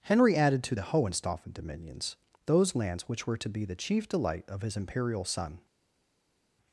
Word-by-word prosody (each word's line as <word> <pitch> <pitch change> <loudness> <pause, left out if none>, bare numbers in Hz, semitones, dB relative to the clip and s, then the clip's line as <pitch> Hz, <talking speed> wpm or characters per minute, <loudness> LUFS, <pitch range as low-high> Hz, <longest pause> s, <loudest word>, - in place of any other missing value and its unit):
Henry 215 0 +7
added 140 -4 +5
to - - -2
the - - -2
Hohenstaufen 125 - -1
dominions 80 0 -8 0.3
those 180 +5 +5
lands 100 -8 -2
which 120 -1 -6
were 115 -1 -1
to 110 -1 -6
be 105 0 -4
the 90 -2 -8
chief 215 - -1
delight 185 -6 -1
of 100 0 -9
his 110 -2 -4
Imperial 105 +1 -3
son. 85 -2 -4
115 Hz, 170 wpm, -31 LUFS, 95-155 Hz, 0.3 s, Henry